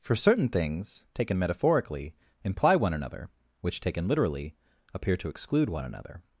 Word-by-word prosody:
For 120 - +1
certain 130 - +5
things, 85 +1 -3
taken 105 -6 -1
metaphorically, 80 -4 +1 0.3
imply 95 -3 +5
one 95 -6 +2
another, 70 -5 -7 0.3
which - - -2
taken - - -3
literally, 75 +1 0 0.4
appear 95 - 0
to 90 - -6
exclude 150 +1 0
one 65 - -5
another. 65 - -13
90 Hz, 150 wpm, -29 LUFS, 75-105 Hz, 0.4 s, certain